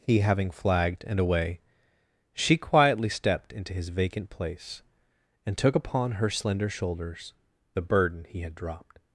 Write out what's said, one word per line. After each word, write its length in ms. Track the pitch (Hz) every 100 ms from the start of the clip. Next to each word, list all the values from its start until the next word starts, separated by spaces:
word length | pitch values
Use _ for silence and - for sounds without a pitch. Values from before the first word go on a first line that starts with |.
He 180 | - 110
having 320 | 101 98 95
flagged 520 | - 101 90 87 87
and 140 | - 98
away, 400 | 90 85 82 87 _ _ _ _ _ _ _
she 240 | - - 160
quietly 520 | - 160 143 113 110
stepped 460 | - 104 87 _
into 200 | 110 92
his 160 | 90 85
vacant 400 | 87 92 107 92
place 540 | - 85 87 - - _ _ _ _ _ _
and 120 | - 101
took 200 | 135
upon 380 | 131 - 131 123
her 180 | 98 110
slender 380 | - 110 98 104
shoulders 680 | - 92 85 85 82 - _ _ _ _
the 80 | -
burden 440 | 85 101 90 85 82
he 140 | 87
had 140 | 85 80
dropped. 440 | 85 92 - _ _